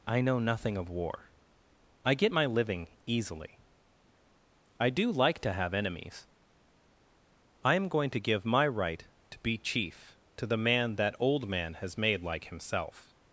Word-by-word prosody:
I 115 +3 +2
know 130 0 +3
nothing 115 -2 -1
of 90 -2 -6
war. 85 -1 -6 0.7
I 130 +1 +5
get 210 +11 +3
my 160 -3 +4
living 110 -9 -1 0.2
easily. 105 -10 -4 1.2
I 120 +2 +4
do 200 - +2
like 170 -6 +4
to - - -1
have 90 0 -2
enemies. 95 -5 -4 1.4
I - - +7
am 190 +1 +1
going 150 -5 +1
to 120 -3 -2
give 105 -1 +1
my 125 +6 +5
right 95 - -2 0.3
to - - -14
be 115 -1 0
chief - - -3 0.2
to - - -5
the 115 - +1
man 120 0 +3
that 105 0 0
Old 130 -3 +2
man 85 -4 -2
has 95 +3 -9
made 105 -4 +3
like 85 -2 -5
himself.' - - -6
115 Hz, 160 wpm, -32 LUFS, 95-125 Hz, 1.4 s, I